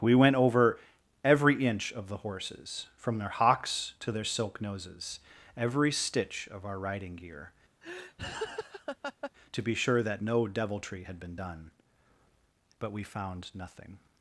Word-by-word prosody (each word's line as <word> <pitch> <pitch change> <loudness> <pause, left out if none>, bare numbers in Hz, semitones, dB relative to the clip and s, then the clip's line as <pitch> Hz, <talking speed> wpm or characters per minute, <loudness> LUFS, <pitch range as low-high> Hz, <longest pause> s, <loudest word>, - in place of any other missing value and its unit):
We 115 +2 +7
went 135 +1 +9
over 125 -2 +6 0.4
every 145 -1 +7
inch 105 -5 0
of 105 -5 -10
the 100 - -6
horses 95 -1 -8
from 115 -3 -2
their 100 -1 -4
hocks - - +3
to 120 - -4
their 110 -1 -4
silk 105 +1 -2
noses, 95 -4 -8 0.4
every 140 +6 +2
stitch 145 - -1
of 100 -1 -13
our 100 -1 -7
riding 95 -2 -6
gear, 85 -1 -15 2.0
to - - -4
be 115 - 0
sure 120 +1 +3
that 105 -2 -3
no 115 +2 +2
deviltry 105 -2 -5
had 95 -1 -13
been 85 0 -13
done. 85 -3 -11 1.1
But 110 -2 -6
we 105 -1 -7
found 95 -3 -9
nothing. 90 -4 -15
105 Hz, 145 wpm, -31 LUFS, 95-115 Hz, 2.0 s, went